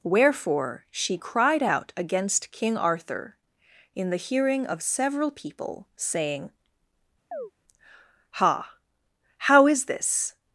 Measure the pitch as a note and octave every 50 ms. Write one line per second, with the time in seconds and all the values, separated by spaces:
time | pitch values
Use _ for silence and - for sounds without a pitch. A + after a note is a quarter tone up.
0 | _ E3+ F3+ G#3+ C4 D4 C#4 - - F3+ D3 D3 C3+ B2+ A#2 - _ _ - -
1 | - - F#3+ F3 - - - A#3 A#3 C#4+ D#4+ D#4 C#4 G3+ D#3+ - - - - -
2 | F3 D#3+ - F#3 G3 G3+ - - - - - - A3+ A3+ A3+ - - E3+ E3 E3+
3 | - - - - - - _ _ _ _ _ _ _ _ - - _ _ _ G3
4 | F#3+ F3+ F3+ E3+ - - B3+ C4 C4+ C4+ C4+ C4+ B3+ - - D#3+ - - - -
5 | C4 C#4 C#4+ C#4+ D4+ D4 C#4+ - - - - - - - - - - _ _ -
6 | - - - E3+ D#3 D3 D3 C#3 - G#3+ _ _ _ _ _ _ _ _ _ _
7 | _ _ _ _ _ _ F5 D5 B4 G4+ _ _ _ _ _ _ _ - - -
8 | - _ _ _ _ _ - - F#3 E3+ C#3+ - - - - _ _ _ _ _
9 | _ _ _ _ _ _ _ _ - - C#4 C#4 C#4 C#4+ D4+ B3+ - - - -
10 | - - - - - - - _ _ _